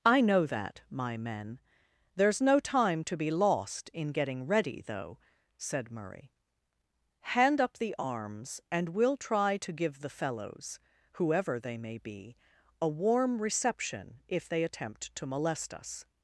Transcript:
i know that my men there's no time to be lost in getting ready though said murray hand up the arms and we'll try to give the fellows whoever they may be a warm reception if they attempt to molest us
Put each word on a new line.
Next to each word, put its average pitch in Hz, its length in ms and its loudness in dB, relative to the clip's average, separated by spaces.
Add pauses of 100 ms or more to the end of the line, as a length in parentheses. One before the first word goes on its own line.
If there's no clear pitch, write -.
i 240 140 8
know 196 280 6
that 107 420 -4
my 123 260 -4
men 110 440 -6 (560)
there's 202 260 4
no 269 180 6
time 208 440 2
to - 120 -4
be 156 140 -2
lost 160 640 0
in 151 180 -4
getting 135 360 -2
ready 180 340 0
though 98 380 -8 (380)
said 120 340 -6
murray 104 400 -12 (880)
hand 269 420 4
up 247 160 0
the 220 220 -2
arms 110 640 -6 (100)
and 170 180 0
we'll 240 280 2
try 202 400 0
to 190 140 -6
give 151 280 -2
the 143 100 -8
fellows - 680 -6 (340)
whoever 160 460 2
they 117 160 -6
may 113 220 -8
be 104 380 -12 (440)
a 165 80 2
warm 226 540 2
reception 123 840 -4
if - 220 -4
they 165 160 2
attempt - 520 -8
to 156 100 -8
molest 147 480 -2
us - 320 -14 (180)